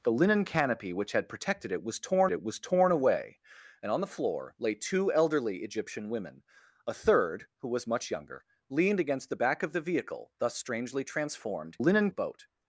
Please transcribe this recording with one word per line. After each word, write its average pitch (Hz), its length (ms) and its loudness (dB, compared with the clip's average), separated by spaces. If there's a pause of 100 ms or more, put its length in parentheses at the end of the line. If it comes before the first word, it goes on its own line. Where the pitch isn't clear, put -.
The 120 80 2
linen 190 340 4
canopy 123 480 0
which 101 180 -4
had 104 180 0
protected - 420 -6
it 90 120 -2
was 110 160 -6
torn 185 320 2
it - 120 -2
was 107 160 -6
torn 180 340 4
away, 104 480 2 (420)
and 104 80 -4
on 127 100 0
the 190 80 -4
floor 78 520 -4
lay 110 160 0
two 190 360 0
elderly 143 520 2
Egyptian 104 440 -6
women; 87 360 -6 (420)
a 117 80 -4
third, 104 640 4
who 131 100 -8
was 120 200 -2
much 117 240 -2
younger, 69 320 -8 (260)
leaned 185 300 2
against 135 300 -2
the 127 60 -2
back 127 280 0
of 156 80 -4
the 170 100 -2
vehicle 143 560 -4
thus 120 180 0
strangely 123 480 -4
transformed 98 760 -6
linen 175 340 4
a 90 40 0
boat. - 360 -6 (200)